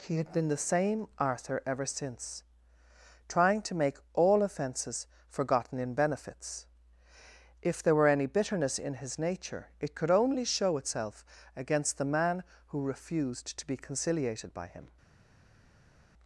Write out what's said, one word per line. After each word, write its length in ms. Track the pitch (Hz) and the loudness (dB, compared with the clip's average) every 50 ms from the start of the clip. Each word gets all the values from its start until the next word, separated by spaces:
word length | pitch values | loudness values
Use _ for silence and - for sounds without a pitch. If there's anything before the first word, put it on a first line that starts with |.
| - | -4
He 120 | - 165 | -2 -2
had 160 | 160 160 - - | -2 -2 0 -2
been 140 | 170 160 | 0 0
the 100 | 151 147 | 0 0
same 500 | 143 - - 185 175 190 208 220 220 208 - - - | -2 0 0 2 2 2 2 0 -2 -6 -10 -4 -2
Arthur 420 | 147 135 123 117 - - 135 - - | -2 -2 -2 -4 -4 -6 -6 -4 -2
ever 200 | 135 135 123 139 | -4 -4 -2 -4
since, 580 | - - - 147 135 120 - - - - - _ _ _ _ _ _ - _ - - - - - - - - _ - | -4 -4 -6 -6 -8 -8 -10 -12 -12 -12 -14 _ _ _ _ _ _ -20 _ -20 -20 -20 -20 -20 -20 -20 -20 _ -2
trying 320 | - 175 175 185 208 220 208 | 2 4 4 4 4 2 -2
to 120 | - 185 | -4 0
make 240 | 165 147 139 - - _ _ _ | 0 0 0 0 -4 _ _ _
all 280 | - 165 185 208 208 | 4 6 6 6 6
offences 640 | 208 190 - - 143 127 127 - - 127 117 - - _ - - _ | 4 0 -2 -4 -6 -4 -4 -6 -8 -6 -8 -8 -10 _ -20 -20 _
forgotten 520 | _ - - 139 123 139 120 117 - - 127 | _ -2 -2 2 4 4 2 2 0 -4 -4
in 140 | 127 123 123 | -4 -2 2
benefits. 720 | 135 147 156 143 - - - - _ - - - - - _ _ _ _ - - _ - - - - - - - - - - - - | 2 2 2 2 -2 -6 -14 -16 _ -12 -12 -12 -12 -14 _ _ _ _ -20 -20 _ -20 -20 -20 -20 -20 -20 -20 -20 -20 -20 -20 -4
If 220 | - 170 165 - - | -4 -4 -4 0 2
there 120 | 175 156 | 4 6
were 120 | 151 151 | 6 8
any 180 | 147 143 143 139 | 6 6 4 2
bitterness 540 | 131 - 202 214 - 208 180 147 131 - - | 2 2 0 0 2 0 0 0 0 -2 -4
in 160 | - 143 139 | -6 -6 -8
his 240 | 120 135 127 - - | -8 -8 -10 -6 -2
nature, 500 | 156 170 185 180 - - - 87 - - - - | -2 -2 -2 -4 -8 -10 -10 -10 -10 -14 -10 -8
it 140 | - 147 - | -8 -8 -4
could 180 | - 165 156 | -4 2 4
only 340 | 180 202 233 262 277 254 240 | 6 6 6 4 2 -2 -2
show 320 | - - - 202 185 165 | -2 0 0 2 2 0
itself 460 | 135 - - - 131 110 104 - - - - - - - - - | 0 -2 -4 -4 -4 -4 -6 -8 -14 -20 -20 -20 -20 -20 -16 -12
against 440 | - 135 - 156 147 147 - - - | -12 -2 0 0 0 0 -2 -2 -2
the 60 | 143 | -2
man 380 | 139 147 156 165 175 175 185 - - - - - | 0 2 2 2 2 0 -2 -6 -12 -20 -20 -16
who 140 | _ - 147 | _ -6 -4
refused 760 | 139 135 127 - - - 165 160 143 127 120 - - - - | -2 -2 -4 -6 -8 -4 -2 -2 -2 -2 -4 -6 -10 -10 -12
to 100 | - - | -10 -6
be 100 | - 135 | -8 -8
conciliated 760 | - - - 139 - - 170 165 165 135 120 110 - - 92 - | -8 -6 -8 -6 -4 -2 -2 0 0 0 -2 -4 -6 -10 -12 -10
by 140 | 90 87 | -10 -10
him. 240 | 87 - 82 - - _ _ - _ - - - _ - _ - - - - - - _ - - - _ - - _ _ - - | -10 -12 -18 -18 -18 _ _ -20 _ -20 -20 -20 _ -20 _ -20 -20 -20 -20 -20 -20 _ -20 -20 -20 _ -20 -20 _ _ -20 -20